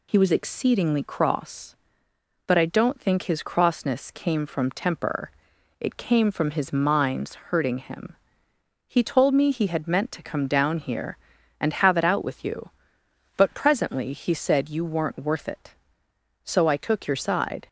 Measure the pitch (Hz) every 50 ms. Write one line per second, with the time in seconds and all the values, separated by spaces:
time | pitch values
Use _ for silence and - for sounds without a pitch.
0 | _ _ - 196 190 175 170 - - - - - - 254 247 202 175 160 151 143
1 | 139 - - - 165 135 - - - - - - - - _ _ _ _ _ _
2 | _ _ _ _ _ _ _ _ _ - 180 175 165 165 - 220 226 247 - -
3 | - 190 185 180 - - 165 - - - - - 175 175 165 - - 143 123 -
4 | - - _ - - 175 160 151 151 - - 143 127 131 - - - 185 165 _
5 | - - - - - - _ _ _ _ _ _ _ _ _ _ - - - -
6 | - - 240 233 220 214 - - 156 151 147 160 139 - - 139 143 147 151 151
7 | 143 131 131 135 135 - - - - - - 165 147 131 123 127 - - - -
8 | - - - _ _ _ _ _ _ _ _ _ _ _ _ _ _ _ - 247
9 | 233 - - 254 262 277 269 277 285 285 269 - 214 170 165 165 156 165 170 190
10 | 226 - - - - - - 147 139 135 147 139 139 151 165 160 - - 120 -
11 | - - - _ _ _ _ _ _ _ _ _ - 151 151 - - 190 175 165
12 | 165 170 196 - - - - - - - - - - - _ _ _ _ _ _
13 | _ _ _ _ _ _ _ - 196 - - - - 285 302 233 180 - - 135
14 | 107 123 139 - - - 165 - - - 156 139 139 151 151 156 170 165 156 160
15 | 156 147 - - 139 151 156 160 - - - _ _ - _ _ _ _ _ _
16 | _ _ _ _ _ _ _ _ _ - - 185 165 160 147 147 - - 226 -
17 | - - 139 - - - 190 165 135 - - - - _